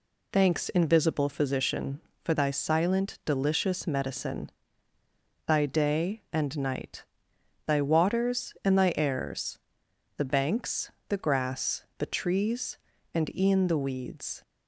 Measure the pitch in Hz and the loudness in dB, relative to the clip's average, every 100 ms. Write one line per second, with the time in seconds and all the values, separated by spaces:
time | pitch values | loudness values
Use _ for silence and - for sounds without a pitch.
0 | _ _ _ 202 190 165 - 180 160 160 | _ _ _ 2 2 2 0 0 4 4
1 | 156 - 143 - 139 135 - - 135 143 | 4 0 -2 0 0 0 -2 -2 -4 -8
2 | _ _ - 151 139 139 - 160 175 190 | _ _ -2 0 0 -2 -2 0 2 0
3 | 196 - - 139 143 156 190 180 - 139 | -2 -6 -2 0 0 0 -2 -2 -2 -2
4 | 135 - 131 - - _ _ _ _ _ | -2 -4 -6 -6 -8 _ _ _ _ _
5 | _ _ _ _ - 156 143 151 147 151 | _ _ _ _ 0 0 2 2 2 2
6 | 175 220 _ 160 143 147 135 131 - - | -2 -6 _ -2 -2 -2 -4 -4 -8 -16
7 | - _ _ _ _ _ - 151 143 160 | -20 _ _ _ _ _ 0 0 4 4
8 | 190 233 240 247 - - 196 190 - - | 4 2 -2 -4 -8 -2 2 4 4 2
9 | 147 131 - - - - _ _ _ _ | 0 0 -4 -6 -10 -12 _ _ _ _
10 | _ - 135 139 139 226 - - - _ | _ -6 0 0 2 -2 -2 -8 -10 _
11 | _ 196 160 135 127 135 - - _ _ | _ -2 2 0 0 -4 -6 -6 _ _
12 | - - 175 190 214 240 - - _ _ | -4 -2 0 0 0 -2 -6 -12 _ _
13 | _ 165 156 - 190 190 185 156 139 131 | _ -2 -2 2 4 4 4 2 0 -4
14 | 127 151 - - _ _ | -6 -8 -12 -12 _ _